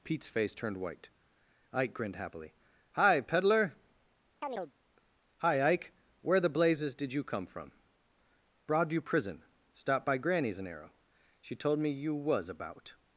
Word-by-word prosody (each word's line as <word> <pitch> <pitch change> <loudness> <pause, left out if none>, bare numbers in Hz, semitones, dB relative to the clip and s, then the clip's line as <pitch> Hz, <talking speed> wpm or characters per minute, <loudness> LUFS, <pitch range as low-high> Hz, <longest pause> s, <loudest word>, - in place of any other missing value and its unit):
Pete's 160 -3 -4
face 110 -3 -1
turned 110 -4 -5
white. 90 -3 -9 0.6
Ike - - 0
grinned - - -5
happily. 80 -1 -10 0.4
"Hi, - - +7
peddler!" 200 +5 +4 1.6
"Hi, 135 0 +3
Ike! 175 +4 +3 0.3
Where 190 +4 +4
the 175 - +4
blazes 150 -3 +2
did 140 -3 -5
you 145 0 -1
come 95 -8 -5
from?" - - -13 0.9
"Broadview 160 0 +2
Prison. - - -2 0.3
Stopped 135 -1 -1
by 140 -2 +2
Granny's 145 - 0
an' 95 - -8
arrow 80 -4 -13 0.5
she - - -10
told 150 +1 +1
me 150 -1 +1
you 145 +2 -3
was 145 +1 0
about. - - -11
145 Hz, 140 wpm, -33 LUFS, 115-165 Hz, 1.6 s, Hi